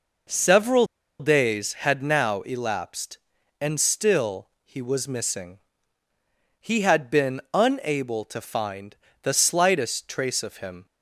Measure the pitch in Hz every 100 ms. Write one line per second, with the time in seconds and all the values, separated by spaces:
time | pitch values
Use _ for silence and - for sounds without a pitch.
0 | _ _ _ - - 196 226 254 220 _
1 | _ - 143 147 120 104 104 - 143 139
2 | 139 151 117 101 113 123 117 98 87 -
3 | - - _ _ _ _ 147 151 - -
4 | 214 175 110 98 - _ _ 139 120 135
5 | 131 123 - 101 90 98 _ _ _ _
6 | _ _ _ _ _ _ - 226 196 160
7 | 123 147 135 131 _ 185 247 269 151 143
8 | 127 110 104 117 - 117 104 98 101 _
9 | _ _ 131 143 - 170 180 180 117 -
10 | - - 131 - 107 - 95 90 95 _